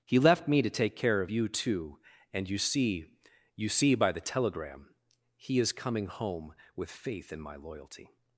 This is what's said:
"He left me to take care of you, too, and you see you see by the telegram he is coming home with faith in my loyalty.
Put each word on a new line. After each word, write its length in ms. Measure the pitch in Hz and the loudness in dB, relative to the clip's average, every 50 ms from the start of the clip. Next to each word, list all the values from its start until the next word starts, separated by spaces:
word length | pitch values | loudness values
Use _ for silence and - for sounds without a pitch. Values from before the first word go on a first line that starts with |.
| _ | _
"He 140 | - 123 127 | 4 4 8
left 280 | 135 160 170 - - | 8 8 6 6 4
me 140 | 147 147 147 | 2 4 4
to 80 | 120 107 | 4 2
take 260 | - - 117 107 - | 2 0 0 0 0
care 260 | - - 120 107 98 | 0 2 2 2 2
of 100 | 92 87 | 0 0
you, 200 | 107 117 113 104 | 0 -2 -2 -2
too, 500 | - - - 127 107 87 80 76 73 _ _ - - _ _ _ | -4 -4 -2 -2 -2 -2 -2 -8 -12 _ _ -20 -20 _ _ _
and 160 | - 95 95 92 | -6 -6 -4 -2
you 100 | 98 95 | -4 -2
see 560 | - - - 143 127 113 95 82 82 - _ _ _ - _ _ _ _ _ | -2 -2 0 0 0 0 0 -4 -6 -14 _ _ _ -20 _ _ _ _ _
you 120 | - 107 | -6 -4
see 280 | 104 - - 143 143 131 | -2 0 2 4 4 6
by 180 | 113 113 95 | 6 4 2
the 80 | 85 82 | 2 -2
telegram 760 | - - - 131 123 104 85 82 78 71 69 69 71 _ _ _ _ _ _ _ _ _ _ | -8 -4 -2 0 0 0 -2 -4 -10 -10 -12 -16 -20 _ _ _ _ _ _ _ _ _ _
he 220 | _ - - 131 123 | _ -8 -2 0 0
is 140 | 117 110 | 0 0
coming 340 | - - - 123 117 110 101 | -4 -4 -4 -2 -2 -2 -2
home 480 | 90 - - 117 101 90 82 78 76 - - - _ _ | -4 -6 -6 -6 -4 -4 -6 -10 -12 -16 -20 -20 _ _
with 140 | - 87 - | -10 -10 -10
faith 420 | - - - 139 113 87 - - | -10 -10 -8 -8 -8 -8 -10 -10
in 80 | 80 78 | -12 -10
my 160 | 76 73 73 | -10 -12 -12
loyalty. 520 | 71 71 80 78 76 67 - - - - - _ _ _ _ _ | -12 -12 -14 -14 -14 -14 -16 -18 -20 -20 -20 _ _ _ _ _